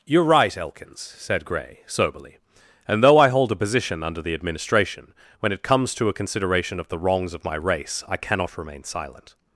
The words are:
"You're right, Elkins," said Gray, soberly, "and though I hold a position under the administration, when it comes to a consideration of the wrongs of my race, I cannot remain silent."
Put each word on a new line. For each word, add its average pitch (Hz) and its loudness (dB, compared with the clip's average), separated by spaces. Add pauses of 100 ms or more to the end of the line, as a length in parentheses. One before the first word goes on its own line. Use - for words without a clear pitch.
"You're 170 4
right, 147 4
Elkins," - -12
said - -6
Gray, 69 -8
soberly, 69 -4 (480)
"and 107 2
though 147 10
I 143 8
hold 127 2
a 107 0
position 101 -2
under 82 -6
the 82 -6
administration, 87 -2 (280)
when 104 0
it 95 -6
comes 131 2
to 110 0
a 98 -2
consideration 92 -2
of 85 -10
the 87 -8
wrongs 90 -2
of 82 -14
my 80 -4
race, 78 -4
I 92 -4
cannot 92 -4
remain 73 -12
silent." 71 -12 (200)